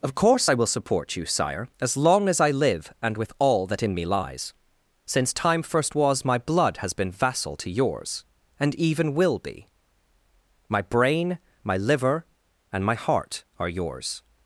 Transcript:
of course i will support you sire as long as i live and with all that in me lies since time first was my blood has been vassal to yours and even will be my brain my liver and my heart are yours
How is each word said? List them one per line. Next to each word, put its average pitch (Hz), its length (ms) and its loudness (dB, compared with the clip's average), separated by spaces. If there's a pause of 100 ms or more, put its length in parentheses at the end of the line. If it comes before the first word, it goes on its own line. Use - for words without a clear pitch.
of 135 120 -4
course 240 340 4
i 151 80 4
will 117 120 2
support - 500 -2
you 85 80 -6
sire 80 440 -4 (120)
as 127 160 -2
long 185 320 4
as 175 100 0
i 151 120 4
live 135 420 0 (100)
and 110 140 -2
with 110 220 -4
all 113 280 2
that 101 160 -2
in 104 100 0
me 87 120 -2
lies 82 480 -4 (520)
since - 280 0
time 165 300 0
first - 340 -2
was 139 300 2
my 127 120 2
blood 156 420 0
has 92 140 -6
been 92 180 -2
vassal 90 460 -2
to - 140 -8
yours 98 540 -4 (340)
and 143 160 0
even 160 400 0
will 156 240 2
be - 300 -14 (1000)
my 104 120 0
brain 151 580 2 (240)
my 98 140 0
liver 131 500 0 (440)
and 98 140 -2
my 113 100 2
heart - 500 -2 (140)
are 87 100 -2
yours 85 540 -6 (240)